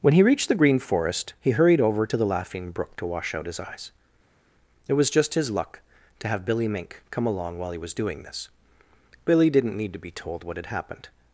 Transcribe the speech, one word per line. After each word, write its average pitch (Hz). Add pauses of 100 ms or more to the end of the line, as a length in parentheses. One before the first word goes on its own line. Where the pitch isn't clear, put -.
When 143
he 185
reached 262
the 262
Green 143
Forest 85
he 135
hurried 160
over 110
to -
the 113
Laughing 90
Brook 87
to -
wash 87
out 78
his 85
eyes. - (1000)
It 139
was 143
just -
his 147
luck 92 (380)
to 110
have 98
Billy 113
Mink 101
come 120
along 87
while 90
he 87
was 85
doing 101
this. - (760)
Billy 165
didn't 120
need 104
to 87
be 85
told 85
what 85
had 82
happened. - (240)